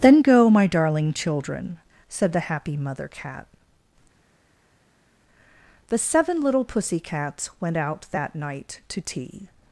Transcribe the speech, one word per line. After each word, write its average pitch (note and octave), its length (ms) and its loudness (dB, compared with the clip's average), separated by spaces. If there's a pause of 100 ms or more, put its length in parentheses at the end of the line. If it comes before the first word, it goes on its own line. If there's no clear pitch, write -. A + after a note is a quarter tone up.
Then C#4 220 8
go, A#3+ 260 6
my G#3 160 6
darling D#3 480 0
children,' D3 640 -6 (320)
said F3+ 240 -2
the F3 160 -4
happy D3+ 300 -6
Mother C#3 280 -8
Cat. C3+ 400 -16 (2500)
The A#3 80 -2
seven E4 440 0
little C4 220 0
pussy F#3+ 340 -4
cats D3 640 -8
went E3+ 160 -4
out D#3 340 -6
that - 240 -6
night C#3+ 540 -12
to - 120 -10
tea. - 520 -12 (220)